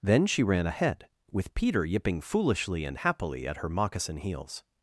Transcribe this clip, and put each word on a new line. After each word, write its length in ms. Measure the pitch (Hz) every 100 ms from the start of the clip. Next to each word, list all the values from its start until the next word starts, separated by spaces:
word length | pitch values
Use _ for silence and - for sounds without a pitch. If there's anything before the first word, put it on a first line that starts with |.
Then 220 | 98 117
she 180 | 196 -
ran 240 | 104 92 85
ahead, 400 | - 160 82 - _ _
with 220 | 98 -
Peter 320 | - 240 131
yipping 360 | 80 101 101 85
foolishly 640 | - 208 180 101 - 85
and 120 | 73
happily 520 | 67 175 170 85 64 64
at 100 | 80
her 120 | 80
moccasin 480 | 87 104 92 - 76
heels. 460 | 98 78 - - _ _